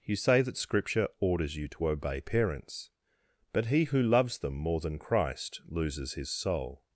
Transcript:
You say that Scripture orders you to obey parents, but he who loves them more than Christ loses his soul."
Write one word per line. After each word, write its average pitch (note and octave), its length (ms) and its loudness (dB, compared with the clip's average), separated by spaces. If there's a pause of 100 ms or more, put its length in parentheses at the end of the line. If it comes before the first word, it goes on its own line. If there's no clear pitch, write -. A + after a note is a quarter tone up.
You G#2 120 0
say B2+ 260 4
that B2+ 160 -4
Scripture - 500 0 (120)
orders E2+ 360 2
you D2+ 140 -4
to D#2+ 200 -2
obey C#2+ 320 -4
parents, - 680 -4 (640)
but A2+ 140 0
he D3+ 180 2
who C3+ 160 2
loves A#2+ 380 4
them C#2 160 -4
more D#2+ 240 0
than D#2 180 -4
Christ - 720 -2
loses D2 460 -2
his C#2+ 180 -8
soul." C2+ 520 -4 (120)